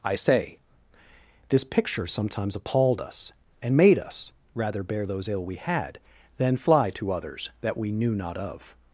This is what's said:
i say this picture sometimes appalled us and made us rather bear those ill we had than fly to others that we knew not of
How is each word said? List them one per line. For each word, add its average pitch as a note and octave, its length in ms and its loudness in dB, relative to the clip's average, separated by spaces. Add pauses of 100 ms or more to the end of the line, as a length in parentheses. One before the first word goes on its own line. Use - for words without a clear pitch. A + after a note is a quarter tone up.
i G2 120 0
say G2+ 460 2 (880)
this C3 140 4
picture - 440 -2
sometimes G2+ 480 -2
appalled B2+ 460 2
us - 320 -6 (300)
and A#2+ 140 0
made E3+ 220 8
us - 340 -6 (220)
rather G#2+ 300 -4
bear G#2 220 -2
those F#2+ 220 -4
ill G2 160 -2
we F#2 120 -6
had C3 440 -4 (380)
than B2+ 180 2
fly C3 380 4
to G2 200 -4
others D#2 400 -6 (100)
that A2 160 -4
we G#2 140 -4
knew A2+ 220 0
not F2+ 240 -4
of - 380 -10 (180)